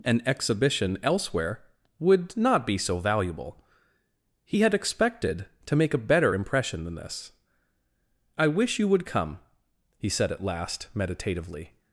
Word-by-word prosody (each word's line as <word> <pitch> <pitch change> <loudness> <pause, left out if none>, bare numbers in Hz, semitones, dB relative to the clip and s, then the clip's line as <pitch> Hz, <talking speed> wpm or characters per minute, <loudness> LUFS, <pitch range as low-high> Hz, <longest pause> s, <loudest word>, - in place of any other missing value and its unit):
An 120 -1 +2
exhibition 130 -5 +1
elsewhere - - -1 0.4
would 185 +2 +4
not 245 +1 +3
be 100 -2 0
so 90 -2 -1
valuable. 100 -4 -2 0.8
He 205 - 0
had 220 -1 +5
expected 205 - 0 0.2
to 145 - -1
make 155 0 +3
a 145 - +2
better 145 - +4
impression 100 -3 -2
than 85 0 -9
this. 75 - -10 1.0
"I 155 - +4
wish 230 +11 +1
you 210 - +2
would 195 -2 +3
come," 85 - -4 0.6
he - - -4
said - - +1
at - - -7
last 85 -4 -5
meditatively. 85 -4 -6
120 Hz, 140 wpm, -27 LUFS, -, 1.0 s, had